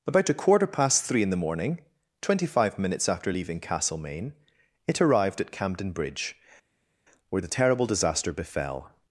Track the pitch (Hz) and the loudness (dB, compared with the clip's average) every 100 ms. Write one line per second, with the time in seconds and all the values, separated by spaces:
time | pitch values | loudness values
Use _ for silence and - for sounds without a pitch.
0 | - 185 190 151 - 202 190 - 135 - | 4 4 4 2 4 4 4 2 2 2
1 | - 123 98 92 80 82 110 170 _ _ | 2 2 2 0 -2 -2 -2 -4 _ _
2 | _ _ - 196 165 123 104 - 95 92 | _ _ 0 0 2 2 2 2 -2 0
3 | - 85 98 90 85 85 - 82 - 80 | -2 0 -2 -4 -4 -8 -4 -4 -2 -6
4 | 76 76 123 - _ _ _ _ - - | -8 -8 -10 -14 _ _ _ _ -4 0
5 | 170 117 98 - - - 98 90 98 85 | 4 4 2 -2 -6 -4 -4 -4 -6 -4
6 | 71 67 - - _ - _ _ _ _ | -6 -6 -12 -12 _ -20 _ _ _ _
7 | _ _ _ 95 87 - 127 127 120 98 | _ _ _ -4 -4 2 4 4 2 2
8 | 87 78 - 80 82 - 69 67 - _ | 0 0 -4 -6 -6 -6 -4 -8 -12 _
9 | _ | _